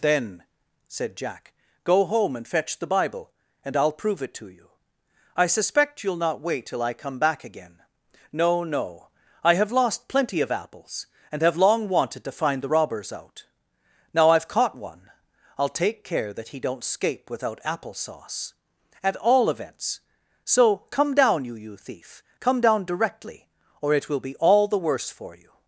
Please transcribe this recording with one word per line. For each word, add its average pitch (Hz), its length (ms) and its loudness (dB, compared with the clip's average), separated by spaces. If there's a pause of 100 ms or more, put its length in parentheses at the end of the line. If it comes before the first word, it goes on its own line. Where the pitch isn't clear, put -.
"Then," 123 440 0 (420)
said - 280 -8
Jack, 110 380 -10 (300)
"go 185 220 4
home 185 300 0
and 117 120 -8
fetch - 320 -2
the 165 80 -6
Bible, 147 440 -2 (320)
and 139 140 -4
I'll 147 140 2
prove 175 320 -4
it 127 120 -8
to 104 140 -14
you." 92 220 -20 (680)
"I 180 100 4
suspect 285 560 0
you'll 190 120 -2
not 165 260 -2
wait 151 260 -4
till 123 160 -6
I 120 120 -2
come 135 260 -10
back 156 240 0
again. 90 400 -18 (480)
No, 175 320 2
no; 117 460 -6 (340)
I 170 120 8
have 196 160 2
lost 247 360 0
plenty 247 340 0
of 131 100 -2
apples, - 560 -10 (240)
and 147 100 -4
have 160 160 4
long 208 320 4
wanted 143 340 0
to 135 80 -6
find 139 300 -2
the 131 80 -6
robbers 131 440 0
out; 80 360 -16 (680)
now 160 160 6
I've 165 200 4
caught 226 280 2
one 92 340 -14 (480)
I'll 139 100 0
take 202 360 -2
care 113 280 -4
that 113 160 -10
he 139 100 -12
don't 127 260 -6
'scape - 460 -4
without 113 340 -6
apple 147 300 -8
sauce, - 580 -12 (500)
at 196 140 0
all 233 320 4
events 104 520 -6 (440)
so 220 320 4 (140)
come 285 240 0
down, 214 300 4
you 120 100 -8
you 107 220 -12
thief, - 460 -16 (180)
come 254 200 0
down 220 240 4
directly 175 640 -6 (320)
or 147 140 2
it 143 140 0
will 143 120 -2
be 135 160 -8
all 208 320 4
the 202 100 0
worse 156 320 -2
for 87 260 -14
you." - 180 -20 (140)